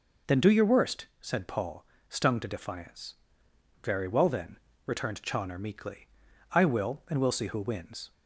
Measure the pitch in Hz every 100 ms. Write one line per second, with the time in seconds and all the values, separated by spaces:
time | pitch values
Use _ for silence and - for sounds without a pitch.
0 | _ _ - 135 185 214 214 254 - -
1 | - _ - 110 92 - 90 78 _ _
2 | _ - 139 120 104 101 - 87 82 -
3 | - - _ _ _ _ _ _ - 98
4 | 92 117 175 117 85 - _ _ - 120
5 | 117 104 - 117 92 90 107 101 101 98
6 | _ _ _ _ _ 170 180 117 101 147
7 | - 143 131 - 101 110 101 104 - -
8 | - _